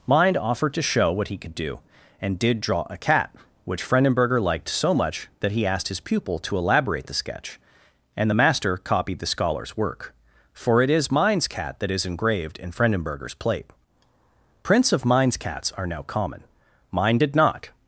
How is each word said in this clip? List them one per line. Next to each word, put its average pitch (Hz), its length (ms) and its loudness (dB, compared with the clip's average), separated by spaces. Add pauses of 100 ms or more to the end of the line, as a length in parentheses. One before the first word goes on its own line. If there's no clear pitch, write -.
Mind 170 280 4
offered 123 380 0
to 165 80 -2
show 95 300 2
what 98 160 -2
he 98 100 -8
could - 180 -14
do, 69 240 -6 (420)
and 98 180 -2
did 117 220 2
draw 90 280 -2
a 95 80 -10
Cat, 147 360 0 (320)
which - 180 -6
Frendenberger 127 580 4
liked 82 280 -2
so 175 240 0
much 87 360 -2 (100)
that 101 120 -2
he 110 140 0
asked 95 240 -2
his 95 100 -6
pupil 98 400 -2
to - 180 -4
elaborate 92 480 0
the - 80 -14
sketch, - 460 -10 (580)
and 107 120 2
the 107 60 2
master 117 440 2
copied 92 400 -2
the 85 80 -8
scholar's 76 500 -4
work, 101 380 -6 (400)
for 120 280 4
it 131 80 2
is 151 220 2
Mind's 175 360 2
Cat - 320 -8
that 95 100 -2
is 95 160 -2
engraved 90 520 -2
in 87 140 -10
Frendenberger's 80 600 -2
plate. - 320 -4 (960)
Prints 233 300 4
of 160 120 0
Mind's 127 320 4
Cats - 400 -8
are 95 100 -4
now 80 160 -6
common. 92 420 -6 (460)
Mind 110 300 2
did 143 160 2
not 151 360 2 (180)